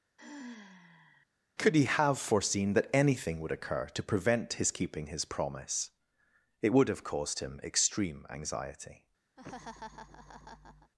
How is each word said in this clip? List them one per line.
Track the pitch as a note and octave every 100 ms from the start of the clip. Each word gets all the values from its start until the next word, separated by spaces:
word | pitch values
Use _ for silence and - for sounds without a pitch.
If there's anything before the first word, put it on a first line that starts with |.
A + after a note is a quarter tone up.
| _ _ B3+ D4 B3 A3+ G3 F#3 F3 E3 D#3+ _ _ _ _ -
Could | A3+
he | D#3 B2
have | - D3 C3
foreseen | - G#2 - G2+ G2
that | G2+ -
anything | C#3 C#3+ B2 - E2
would | D#2
occur | C#2 - C#2+ C#2
to | -
prevent | - G#2 G2+ A#2 -
his | - -
keeping | - F2+ E2 D2+
his | D#2+
promise, | - - C#2+ C2+ C2+ - - _ _ _ _ _ _ _
it | A2
would | B2+ A#2
have | G2 -
caused | D2+ D2 -
him | C2+ C#2
extreme | E2+ - - - F#2 C#2+ C#2+
anxiety. | C#2+ D#2 A1+ C#2 C#2 - - _ _ _ - - B3+ A#3 A3+ A3 - A3 - - A3+ - A3+ - - _